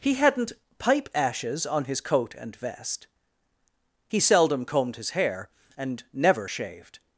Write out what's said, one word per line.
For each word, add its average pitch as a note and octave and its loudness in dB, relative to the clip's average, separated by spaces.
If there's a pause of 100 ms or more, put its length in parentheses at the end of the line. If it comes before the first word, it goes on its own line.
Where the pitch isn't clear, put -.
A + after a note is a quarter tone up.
He C#4 2
hadn't C4 2 (260)
Pipe C#4 2
Ashes B2+ -2
on C#3+ -2
his C3 -4
Coat B2 2
and A#2 -12
Vest. - -10 (1040)
He A3 0
seldom D#3+ 4
Combed B2+ 0
his A2+ -8
Hair, G#2 -4 (260)
and C3 -6
never C3+ 2
Shaved. F#2 -10 (160)